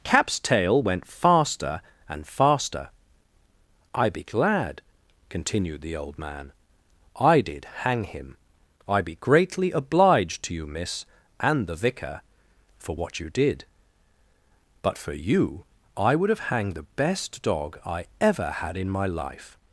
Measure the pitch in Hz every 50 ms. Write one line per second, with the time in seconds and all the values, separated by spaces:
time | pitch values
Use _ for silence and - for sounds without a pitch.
0 | _ - - 269 302 - - - - - 131 104 90 87 113 143 127 98 90 87
1 | - - - - - 175 175 165 147 - - - 73 69 76 - - - _ _
2 | _ - 76 76 78 - - - 135 143 147 131 - - - 71 71 - _ _
3 | _ _ _ _ _ _ _ _ _ _ _ _ _ _ _ _ _ _ - -
4 | 120 107 85 85 - - - 107 147 202 214 185 117 76 - - _ _ _ _
5 | _ _ _ _ _ _ - 90 80 - - 107 92 85 76 73 73 82 82 78
6 | 71 73 71 78 78 73 71 71 69 67 - _ _ _ _ _ _ _ _ _
7 | _ _ _ - 127 151 165 147 - - 71 71 - - - - - 127 127 117
8 | 101 - - 76 67 65 65 _ _ _ _ _ _ _ _ _ _ - 101 101
9 | 80 80 80 - - 120 139 165 185 185 - - 185 180 - 156 139 - 160 170
10 | 196 190 170 123 92 78 - - - - 90 80 78 73 76 80 87 - - -
11 | - _ _ _ _ _ _ _ - 131 156 143 104 82 82 78 104 123 - -
12 | - 71 76 - _ _ _ _ _ _ _ _ _ _ _ _ - - 80 76
13 | 85 - - - 85 78 - 127 139 139 80 67 - _ _ _ _ _ _ _
14 | _ _ _ _ _ _ _ _ _ _ _ _ _ _ _ _ - 95 - -
15 | - - 71 73 78 95 147 196 117 76 71 90 - _ _ _ _ _ _ -
16 | 98 113 139 160 190 208 226 - - - 127 117 101 101 87 78 76 _ _ -
17 | 135 165 196 - - - - - - 117 92 76 73 76 - - - 92 85 87
18 | 92 _ _ _ 208 214 190 - 87 73 76 - - 82 82 95 95 95 95 95
19 | 98 95 85 80 69 67 62 - - - - _ _ _